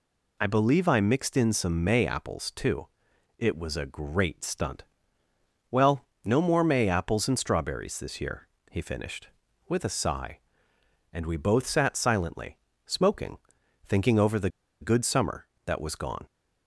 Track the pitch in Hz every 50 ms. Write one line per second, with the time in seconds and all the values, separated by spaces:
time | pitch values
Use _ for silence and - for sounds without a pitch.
0 | _ _ _ _ _ _ _ _ 107 101 110 110 107 113 143 185 180 180 139 110
1 | 101 101 123 139 - - - 139 117 113 104 - - 90 85 85 85 92 113 123
2 | 101 67 58 - _ - - - - - _ - - 131 82 69 - _ _ _
3 | _ _ _ _ _ _ _ _ 117 110 - 82 87 80 76 82 73 69 - -
4 | 73 71 76 98 98 82 - _ - - - - 85 69 64 - - _ _ _
5 | _ _ _ _ _ _ _ _ _ _ _ _ _ _ - 127 135 139 143 131
6 | _ _ _ _ _ 95 117 147 180 175 165 170 165 160 143 127 113 95 90 90
7 | - - 110 107 - - 131 - - - 110 85 76 76 69 58 50 50 - -
8 | - 67 - - - 67 - - - _ _ _ _ _ - 85 80 - 65 60
9 | - - - - - - _ _ _ _ _ _ _ _ 165 180 - - - -
10 | - 87 71 67 65 - - _ _ _ _ _ _ _ _ _ _ _ _ _
11 | _ _ - 87 80 82 85 78 73 101 107 131 127 - - 160 139 127 - -
12 | - 127 113 101 85 80 - - 57 - - _ _ _ _ _ _ - - -
13 | 180 175 - - - - - - _ _ _ _ _ _ _ _ - - - 98
14 | 95 127 113 107 104 107 110 107 92 92 - _ _ _ _ _ - - 113 120
15 | 120 - - 135 110 76 - - - _ _ _ _ - 85 - - 78 - -
16 | - 65 - 50 - _ _ _ _ _ _ _ _